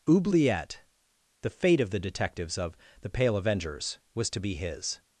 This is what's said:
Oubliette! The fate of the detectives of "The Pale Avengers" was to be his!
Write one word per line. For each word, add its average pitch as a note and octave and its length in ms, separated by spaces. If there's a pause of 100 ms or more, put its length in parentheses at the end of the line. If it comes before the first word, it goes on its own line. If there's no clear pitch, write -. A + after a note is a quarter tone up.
Oubliette! D#3 680 (640)
The B2 80
fate E3+ 280
of G#2+ 120
the G#2 80
detectives F2+ 580
of F2 180 (260)
"The G#2 80
Pale A#2+ 280
Avengers" F2+ 640 (160)
was A#2 160
to - 80
be F#2+ 160
his! D#2+ 460 (200)